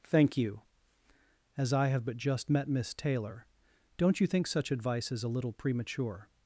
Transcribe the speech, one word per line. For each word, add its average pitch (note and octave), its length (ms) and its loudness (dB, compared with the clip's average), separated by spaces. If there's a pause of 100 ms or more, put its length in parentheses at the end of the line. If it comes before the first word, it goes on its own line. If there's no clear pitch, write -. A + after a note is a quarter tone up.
"Thank D3+ 320 6
you. G#2+ 260 -2 (960)
As C3 140 0
I C#3 160 2
have C3 160 0
but A#2 140 -6
just C3+ 320 -2
met C#3+ 180 2
Miss C3 260 -2
Taylor, A#2 520 -4 (520)
don't F3+ 220 4
you G3 80 4
think F#3 200 0
such - 240 -2
advice A#2+ 400 -2
is A2+ 120 -4
a A#2+ 60 -2
little A#2+ 240 -2
premature?" A#2 720 -4 (180)